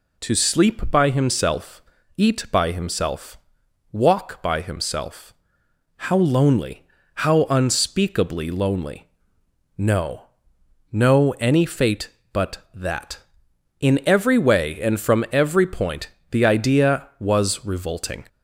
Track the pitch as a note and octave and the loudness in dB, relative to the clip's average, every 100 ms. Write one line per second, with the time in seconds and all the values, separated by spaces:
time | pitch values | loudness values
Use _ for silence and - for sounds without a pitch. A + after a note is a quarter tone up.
0 | _ _ - G#2+ - D#3+ G#3 A3 - D3 | _ _ -4 -2 0 2 2 0 -2 0
1 | C#3+ C3+ C3 - F2+ D2+ - - _ _ | 0 0 -2 0 -2 -2 -8 -20 _ _
2 | _ - G#3+ A3+ - G2 E2+ F2 E2+ - | _ 0 0 0 -2 -2 -2 -4 -8 -4
3 | D#2+ C#2 - - _ _ _ _ _ G#2+ | -6 -6 -14 -20 _ _ _ _ _ 0
4 | C3+ F#3+ - - F2 D#2+ E2 D#2+ - D#2 | 2 2 -4 -8 -4 -4 -6 -8 -6 -6
5 | B1 - - _ _ _ _ _ _ _ | -10 -14 -20 _ _ _ _ _ _ _
6 | - F#3 F3 B2+ C#3+ A#2+ C2+ - _ _ | -2 2 2 4 4 4 -2 -14 _ _
7 | _ - D#3 D#3+ C#3+ C3+ B2+ - - - | _ -6 2 2 2 2 2 0 -2 -2
8 | G3 - F2 E2+ D#2+ F2+ G2 G2 D2 - | -2 0 -2 -4 -6 -2 -2 -2 -6 -12
9 | _ _ _ _ _ _ _ - G#2 G2+ | _ _ _ _ _ _ _ -4 0 0
10 | D#2 B1 _ _ _ _ _ _ _ G#2+ | -2 -10 _ _ _ _ _ _ _ 0
11 | B2 C#3 C#3+ - A#2 D#3 E3+ - B2 G#2 | 4 4 4 0 2 2 2 0 0 0
12 | - _ _ G2+ F#2 - _ F#2+ F2+ E2 | -8 _ _ -4 -4 -6 _ -10 -8 -8
13 | - - _ _ _ _ _ _ C#3 C3+ | -10 -20 _ _ _ _ _ _ 0 2
14 | - G3 A3 B3+ C3+ G2+ D2+ D#2 A2+ A2 | 2 2 2 2 4 2 0 -4 -2 -2
15 | - A2+ A2+ C#3 D3+ F3+ F#3 - F2+ D2 | 2 0 2 0 2 0 -2 -2 -6 -6
16 | - _ _ A#2 A2+ A2 A#2+ C#3 C#3 C3+ | -12 _ _ 0 2 2 2 2 2 0
17 | - _ G2+ G#2 G2 - G2+ F#2 F2 E2+ | -6 _ 0 2 0 -4 -6 -6 -6 -8
18 | - - - _ | -8 -12 -16 _